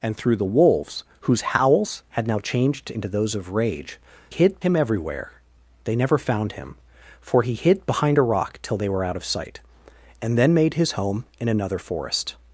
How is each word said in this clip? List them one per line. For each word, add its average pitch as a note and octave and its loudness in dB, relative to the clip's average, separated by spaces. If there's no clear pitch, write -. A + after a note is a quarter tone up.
And A2 -4
through A#2+ 2
the G2 0
wolves, G#2 2
whose B2 0
howls D3 2
had A2+ -2
now A2 0
changed B2+ -2
into G#2 -6
those G#2 -2
of F2+ -8
rage, G2 -4
hid F#3+ 2
him F3+ 2
everywhere, F#2+ -2
they A2 -2
never C3 2
found G#2+ -2
him, C2+ -14
for - 2
he A#2 -2
hid F3+ 2
behind D3 2
a C#3+ 6
rock A2 0
till - -4
they G2+ -2
were F#2+ -2
out F2+ -4
of F2 -8
sight, - -8
and A#2 0
then C3+ 6
made D#3+ 4
his D#3+ 0
home G2 -2
in A#2 -2
another G2 0
forest. - -6